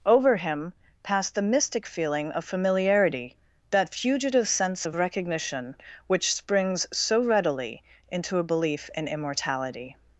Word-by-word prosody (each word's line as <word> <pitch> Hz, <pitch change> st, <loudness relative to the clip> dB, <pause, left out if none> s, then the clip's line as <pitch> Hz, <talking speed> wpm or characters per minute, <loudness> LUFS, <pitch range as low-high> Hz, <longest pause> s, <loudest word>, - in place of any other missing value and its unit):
Over 245 Hz, +3 st, +6 dB
him 160 Hz, -1 st, -4 dB, 0.3 s
passed 195 Hz, -1 st, -1 dB
the 205 Hz, -, 0 dB
mystic 240 Hz, 0 st, +2 dB
feeling 150 Hz, -2 st, -3 dB
of 165 Hz, -, -4 dB
familiarity, 190 Hz, -8 st, +2 dB, 0.3 s
that 195 Hz, -2 st, +2 dB
fugitive 260 Hz, -3 st, +1 dB
sense 185 Hz, -2 st, +1 dB
of 165 Hz, 0 st, -5 dB
recognition 170 Hz, -7 st, -3 dB, 0.3 s
which 185 Hz, -1 st, +3 dB
springs 190 Hz, -2 st, 0 dB
so 225 Hz, +2 st, +3 dB
readily 155 Hz, -, 0 dB, 0.3 s
into 180 Hz, +1 st, -3 dB
a 175 Hz, -, +1 dB
belief 165 Hz, -2 st, -2 dB
in 155 Hz, -2 st, -4 dB
immortality. 135 Hz, -3 st, -4 dB
180 Hz, 130 wpm, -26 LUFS, 150-200 Hz, 0.3 s, Over